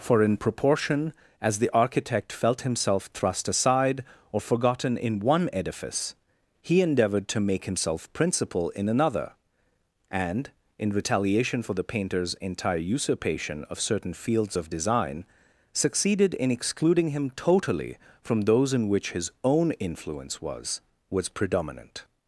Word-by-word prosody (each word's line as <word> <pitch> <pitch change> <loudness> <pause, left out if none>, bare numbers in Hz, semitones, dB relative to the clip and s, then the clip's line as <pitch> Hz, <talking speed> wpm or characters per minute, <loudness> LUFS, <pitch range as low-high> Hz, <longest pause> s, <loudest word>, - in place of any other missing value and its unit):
For 115 -4 +5
in 105 -1 +4
proportion 150 +7 +1 0.3
as 110 -1 +1
the 120 - +3
architect 115 +3 +1
felt 120 +2 +1
himself 120 -7 0
thrust - - -1
aside 130 0 +3 0.3
or 105 - -1
forgotten 125 +1 +1
in 110 -4 -2
one 150 - +3
edifice, 95 -1 -4 0.5
he 175 +3 +4
endeavored 105 - +3
to 110 - 0
make 95 -2 0
himself 85 -4 -2
principal 155 - 0
in 100 +1 -3
another; 150 +7 +1 0.8
and, 95 +8 -3 0.3
in 105 -1 -1
retaliation 105 +5 +1
for 105 -2 -5
the 90 - -1
painter's 95 -5 -2
entire 90 -2 -3
usurpation 75 -3 -2
of - - -10
certain 90 - -1
fields 110 -1 -1
of 85 -3 -4
design, 80 -1 -1 0.5
succeeded 200 -2 +3
in 130 0 0
excluding 160 +7 +2
him 145 -2 -2
totally 175 +9 +1 0.2
from 110 -3 0
those 125 +6 +4
in 115 -5 +2
which 100 -1 0
his 90 -1 -3
own 155 +3 +4
influence 75 -5 -7
was - - -5 0.3
was - - 0
predominant. - - -4
115 Hz, 135 wpm, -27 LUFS, 95-135 Hz, 0.8 s, For